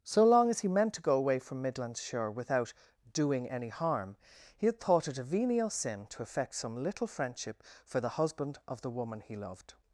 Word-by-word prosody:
So 215 - +6
long 240 +1 +9
as 230 - +1
he 205 - +1
meant 205 +3 +3
to 165 - -7
go 150 - +4
away 135 0 +3
from 130 +1 -8
Midlandshire 120 -3 -4
without 125 -1 -1 0.4
"doing 140 -4 +1
any 125 -2 -6
harm," 110 -7 -2 0.4
he 215 - -2
had 230 0 +3
thought 170 -4 +4
it 135 -2 -5
a 130 - -5
venial 225 - +1
sin 105 - -3
to - - -11
affect - - -4
some 120 +1 -5
little 205 +6 -2
friendship 120 - -6 0.2
for 130 - -2
the 120 -1 -2
husband 155 -2 -2
of 130 -5 -8
the 130 - -5
woman 115 -3 -6
he 110 - -12
loved. 95 -3 -12
130 Hz, 205 wpm, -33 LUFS, 120-180 Hz, 0.4 s, long